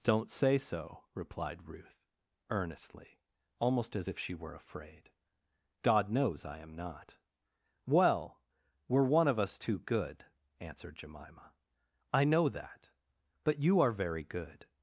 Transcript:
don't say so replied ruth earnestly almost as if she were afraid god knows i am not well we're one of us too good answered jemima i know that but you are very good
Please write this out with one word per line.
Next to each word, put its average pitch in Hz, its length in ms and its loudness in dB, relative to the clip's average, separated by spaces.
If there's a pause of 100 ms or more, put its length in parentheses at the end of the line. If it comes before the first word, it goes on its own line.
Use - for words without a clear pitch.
don't 110 280 2
say 135 260 4
so 80 560 -8
replied 85 540 -8
ruth - 400 -16 (420)
earnestly 87 680 -6 (400)
almost 123 360 0
as 98 140 -2
if 95 100 -4
she - 160 -8
were 80 220 -10
afraid 78 560 -14 (720)
god 107 260 4
knows 107 360 0
i 76 140 -10
am 80 180 -14
not 82 400 -10 (680)
well 131 560 2 (460)
we're 135 160 4
one 156 240 6
of 117 140 2
us - 180 0
too 101 220 -2
good 82 440 -2 (360)
answered 76 340 -10
jemima 76 600 -16 (580)
i 135 100 4
know 151 260 4
that - 420 -8 (520)
but 151 180 0
you 180 200 4
are 127 100 6
very 85 320 -2
good - 460 -8 (140)